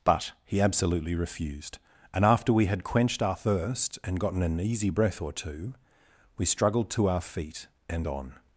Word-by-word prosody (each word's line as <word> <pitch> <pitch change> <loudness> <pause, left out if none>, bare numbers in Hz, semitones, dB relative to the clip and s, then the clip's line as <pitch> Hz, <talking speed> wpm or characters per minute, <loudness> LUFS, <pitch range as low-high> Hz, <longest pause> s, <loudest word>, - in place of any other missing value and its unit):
But - - +3
he 100 - -1
absolutely 85 -4 +2
refused, 80 -4 -6 0.4
and 95 +2 +3
after 120 +3 +6
we 110 -1 +5
had 95 -1 -2
quenched 120 +1 +2
our 95 -1 +1
thirst 120 +7 -1
and 90 0 -3
gotten 90 +1 -1
an 80 -1 -1
easy 105 +1 0
breath 105 -1 +1
or 75 -3 -6
two 80 - -8 0.7
we - - 0
struggled 105 +6 +3
to 105 -5 +2
our 90 -1 0
feet 80 -2 -9 0.2
and 85 -1 -4
on. 70 -2 -7
95 Hz, 175 wpm, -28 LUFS, 85-110 Hz, 0.7 s, after